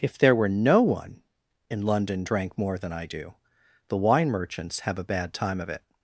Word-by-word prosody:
"If 140 Hz, -, -3 dB
there 130 Hz, -2 st, +8 dB
were 110 Hz, -4 st, +2 dB
no 115 Hz, -, +6 dB
one 240 Hz, -, -1 dB, 0.5 s
in 105 Hz, -3 st, -5 dB
London 100 Hz, -3 st, -1 dB
drank 95 Hz, 0 st, -3 dB
more 95 Hz, -3 st, -2 dB
than 90 Hz, -3 st, -8 dB
I 85 Hz, 0 st, -7 dB
do, -, -, -11 dB, 0.6 s
the 100 Hz, -, -1 dB
wine 115 Hz, +10 st, +4 dB
merchants 90 Hz, -5 st, -5 dB
have 100 Hz, -2 st, -4 dB
a 95 Hz, -, -6 dB
bad 90 Hz, -3 st, -4 dB
time 95 Hz, -3 st, -3 dB
of 85 Hz, -, -8 dB
it. -, -, -8 dB
100 Hz, 210 wpm, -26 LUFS, 95-110 Hz, 0.6 s, there